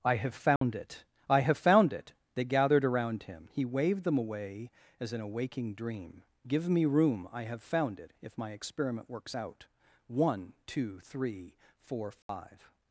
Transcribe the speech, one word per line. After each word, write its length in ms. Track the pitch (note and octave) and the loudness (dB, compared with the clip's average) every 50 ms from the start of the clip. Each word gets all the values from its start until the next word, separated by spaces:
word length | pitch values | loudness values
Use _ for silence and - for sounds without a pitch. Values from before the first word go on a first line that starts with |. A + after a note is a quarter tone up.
| - | 2
"I 120 | B2+ B2+ | 0 0
have 180 | A2 A2+ B2+ - | 0 -2 -4 -6
found 400 | - - D3+ C#3+ C#3 C3 B2 G#2 | 2 4 4 4 4 2 0 -2
it! 300 | G2 - _ - - - _ _ _ _ - | -4 -10 _ -16 -18 -18 _ _ _ _ 4
I 120 | C#3 C#3 | 4 4
have 160 | B2+ D3 D3 | 6 4 0
found 360 | - - F3+ F#3 G#3+ G#3 D3 G#2 | 4 6 8 8 8 8 6 2
it!" 200 | E2 - - _ _ _ _ _ | -4 -10 -14 _ _ _ _ _
They 100 | B2+ B2+ | -4 -2
gathered 400 | B2 C3+ C3+ C#3 C#3+ D3 D3 C3+ | 2 2 2 4 6 6 6 6
around 400 | C3 B2 B2 A#2+ A#2 A2+ G2+ - | 4 2 0 0 -2 -4 -6 -6
him. 260 | - F2+ D#2 D#2+ - | -10 -14 -14 -14 -8
He 140 | _ C#3+ C3+ | _ -4 -4
waved 380 | A#2+ B2 C3+ D3+ F3 G3+ G3 E3+ | -2 0 0 2 2 0 0 0
them 140 | F3+ D3+ | 0 0
away 540 | C3 A2+ A2 G#2+ G#2 G#2 G2 G2 G#2 A#2 B2 _ _ - _ _ _ | 0 0 -2 -4 -6 -6 -8 -8 -10 -12 -12 _ _ -20 _ _ _
as 140 | B2 A2 A#2 | -8 -6 -6
in 80 | A2+ | -6
a 60 | G#2+ | -6
waking 480 | G2+ G#2 A#2 B2+ B2+ - C3 A#2+ A2 G2+ | -6 -4 -4 -4 -4 -4 -6 -6 -6 -6
dream. 480 | G#2+ A#2 A#2 A2+ G2+ F2 E2 E2 F2+ _ _ _ _ _ | -6 -6 -6 -6 -8 -10 -12 -16 -20 _ _ _ _ _
"Give 200 | B2 C3+ D#3 E3+ | -2 -2 0 2
me 180 | F3+ F3 E3+ D#3+ | 2 2 4 4
room. 420 | D3 C#3 D3+ D#3+ D3+ A#2+ G2 F2+ - | 4 6 6 4 4 2 0 -6 -8
I 120 | - A#2+ A2+ | -8 -8 -6
have 180 | A2 A#2 A2+ | -6 -8 -10
found 380 | - - - E3 D#3 A#2+ G2+ F2+ | -6 -2 0 0 0 0 -4 -8
it, 140 | E2 D#2 _ _ | -14 -18 _ _
if 160 | - A#2+ _ | -16 -12 _
my 140 | - A#2 G#2+ | -8 -8 -8
experiment 580 | G#2+ G#2 - - - - C#3+ C3 A#2 A2+ G#2+ - | -8 -10 -12 -10 -4 -4 -2 -2 -2 -4 -8 -10
works 260 | B2 A2+ _ - - | -12 -12 _ -8 -8
out. 320 | B2 A2 F2 - _ - _ _ _ _ _ _ _ _ | -6 -8 -8 -10 _ -20 _ _ _ _ _ _ _ _
One, 460 | - A#2 C3 D#3+ E3 A#2 F#2+ F2+ F#2 - _ _ | -6 0 2 2 2 2 -2 -6 -12 -16 _ _
two, 340 | - - D3 B2+ G#2 F#2+ F#2 | -8 -4 -4 -4 -4 -6 -12
three, 580 | - - - C3+ C3 A#2+ G#2 F#2+ F2+ E2+ _ _ _ _ _ _ | -16 -14 -6 -4 -4 -4 -4 -8 -14 -16 _ _ _ _ _ _
four, 320 | _ - C3+ A#2 G#2+ G2+ | _ -8 -8 -6 -6 -8
five..." 580 | - _ _ - G2+ F2+ - - - F#2+ - _ _ _ _ _ | -10 _ _ -12 -12 -12 -12 -16 -20 _ -20 _ _ _ _ _